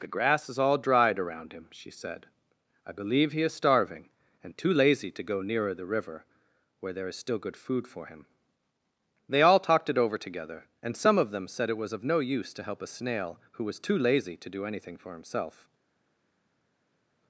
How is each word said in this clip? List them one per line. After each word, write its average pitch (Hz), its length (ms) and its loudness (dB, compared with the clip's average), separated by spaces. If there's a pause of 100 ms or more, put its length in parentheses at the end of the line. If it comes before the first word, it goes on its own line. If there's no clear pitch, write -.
"The 80 160 -8
grass 139 320 2
is 123 80 -6
all 135 220 4
dried 120 400 6
around 82 340 -6
him," 80 160 -16
she - 220 -18
said; - 340 -12 (640)
"I - 40 -14
believe 123 420 0
he 156 100 -2
is 156 100 -2
starving, 92 560 2 (320)
and 87 160 -14
too - 160 0
lazy 135 380 4
to - 100 -12
go 98 220 -4
nearer 104 320 -2
the 90 100 -10
river, 90 400 -4 (540)
where 95 140 -6
there 92 140 -6
is 87 80 -8
still - 220 -4
good 95 180 -6
food 123 320 -4
for 82 200 -14
him." 78 180 -18 (1040)
They 139 140 4
all 185 160 10
talked 160 320 2
it 127 80 2
over 110 180 2
together, 82 480 -10 (160)
and 117 160 -6
some 208 220 6
of 127 100 2
them 98 180 -6
said 113 220 -4
it 113 80 -2
was 107 160 -6
of 101 100 -8
no 156 140 0
use 131 380 -2
to 104 80 -10
help 98 180 -8
a 92 60 -8
Snail 107 520 -6 (120)
who - 120 -8
was 104 160 -6
too 208 180 0
lazy 120 400 2
to - 120 -14
do 98 160 -6
anything 92 320 -10
for 90 160 -14
himself. 82 560 -10 (1600)